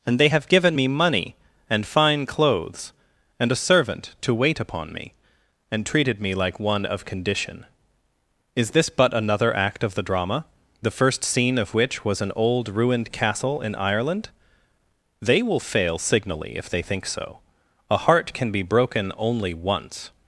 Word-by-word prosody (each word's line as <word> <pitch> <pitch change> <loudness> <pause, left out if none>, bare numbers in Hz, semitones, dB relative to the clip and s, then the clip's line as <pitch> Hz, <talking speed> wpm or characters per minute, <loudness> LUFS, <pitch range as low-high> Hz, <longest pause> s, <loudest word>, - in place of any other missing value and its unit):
And 120 +1 +1
they 150 0 +8
have 150 -2 +2
given 180 -5 +5
me 130 -1 +2
money, 145 - +1 0.3
and 105 -1 +1
fine 150 -2 +4
clothes, 155 +2 -1 0.5
and 120 +1 +2
a 130 - 0
servant 185 -5 +2
to 125 - +1
wait 135 +6 +2
upon 80 -8 -7
me, - - -12 0.6
and 110 -1 -3
treated 130 -8 +1
me 95 -2 -2
like 95 +1 -2
one 105 -1 -1
of 100 -1 -5
condition. 100 0 -4 0.9
Is 115 -3 0
this 160 0 +4
but 130 -2 +3
another 110 0 +1
act 100 +3 -1
of 105 -5 -1
the - - -2
drama, 95 - -3 0.4
the - - -1
first 130 0 +1
scene 125 0 +2
of 105 +1 -2
which 120 +4 0
was 100 -1 -2
an 100 -1 -3
old 115 0 0
ruined 115 +1 0
castle 125 +6 -1
in 110 -1 -5
Ireland? 115 - -2 0.9
They - - +4
will 235 -5 0
fail 85 -2 0
signally - - -2
if - - -9
they 90 - -2
think 95 0 -6
so; - - -7 0.5
a - - +2
heart - - +3
can 125 -3 -3
be 100 -2 -2
broken 110 -1 +1
only 110 -5 -2
once! 90 +2 -5
115 Hz, 170 wpm, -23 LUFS, 100-130 Hz, 0.9 s, they